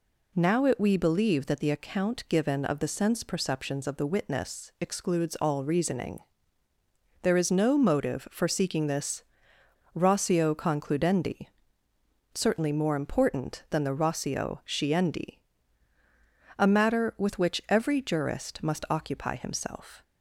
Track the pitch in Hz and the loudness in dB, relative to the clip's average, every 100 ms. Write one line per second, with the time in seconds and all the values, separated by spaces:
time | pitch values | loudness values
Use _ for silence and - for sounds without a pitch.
0 | _ _ _ 180 175 233 277 - 208 190 | _ _ _ 0 2 4 2 4 2 4
1 | 175 170 226 147 143 147 147 147 - 202 | 2 2 2 0 0 -2 -2 -2 -4 -2
2 | 196 - - 160 151 139 139 151 156 - | -2 -4 -2 0 0 -2 -2 -2 -4 0
3 | 208 233 - 170 - 135 - 139 139 139 | 0 0 -4 -6 -4 -4 -4 -6 -6 -4
4 | 147 196 - 135 - - - _ - - | -2 -2 -2 -6 -6 -10 -16 _ -8 -6
5 | - 175 170 - 156 139 135 175 165 127 | -2 -2 -2 -2 -2 -2 0 0 0 -4
6 | - - _ _ _ _ _ _ _ _ | -8 -10 _ _ _ _ _ _ _ _
7 | _ _ 185 180 175 185 226 285 226 147 | _ _ 2 2 2 2 4 4 4 4
8 | 127 131 - - 175 - 190 160 151 143 | 0 -6 -10 -2 -2 0 0 0 -2 -2
9 | - - _ _ _ _ _ _ _ - | -4 -10 _ _ _ _ _ _ _ 2
10 | 185 196 - 170 160 151 175 147 - 147 | 4 4 2 2 2 2 0 -2 0 0
11 | 165 190 131 - - _ _ _ _ _ | 2 2 0 -6 -14 _ _ _ _ _
12 | _ _ _ - - - 156 147 151 143 | _ _ _ -2 0 2 0 0 0 0
13 | 147 - 269 139 143 - _ 156 139 135 | -2 2 2 2 -6 -12 _ -2 -2 0
14 | 160 165 147 - - - - - 147 160 | -2 -2 -4 -4 -4 -8 -8 -4 0 2
15 | 180 - - _ _ _ _ _ _ _ | 2 -2 -10 _ _ _ _ _ _ _
16 | _ _ _ _ - - 196 208 220 233 | _ _ _ _ -20 0 4 6 4 2
17 | 226 - 202 - 175 - - 208 262 285 | -2 -2 -4 0 0 0 2 2 2 -2
18 | 262 160 135 117 - - 156 151 - 156 | 0 -2 -2 -4 -10 -6 -4 -4 -2 -4
19 | - 139 - - - - - - - - | -2 -6 -6 -6 -8 -8 -8 -10 -18 -20
20 | _ _ | _ _